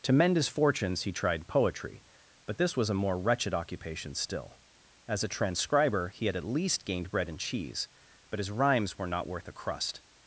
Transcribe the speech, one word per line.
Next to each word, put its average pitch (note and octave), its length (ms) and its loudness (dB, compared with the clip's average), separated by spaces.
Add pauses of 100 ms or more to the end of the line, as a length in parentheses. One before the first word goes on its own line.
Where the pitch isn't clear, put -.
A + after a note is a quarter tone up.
To C3 100 4
mend E3+ 220 6
his E3 120 4
fortunes C#3 560 2
he G2+ 80 -2
tried E2+ 360 0
poetry; - 560 0 (420)
but A2 120 -4
this F3 180 0
was A2 140 2
a G#2 60 2
more G2 240 2
wretched G2+ 340 2
occupation E2 640 -6
still. - 420 -6 (500)
As G#2+ 160 0
a G#2+ 40 -2
transcriber G#2 840 2
he G#2+ 200 -4
had F#2 80 0
at F2 80 -2
least D3 420 -2
gained F2+ 260 -2
bread F#2 180 0
and D#2+ 120 -8
cheese; D#2 480 -6 (420)
but G#2 100 -4
his G2 120 -2
rhymes A#2 460 2
were F#2 100 -4
not F2 200 -2
worth F2 200 -8
a F2 40 -12
crust. - 500 -6 (240)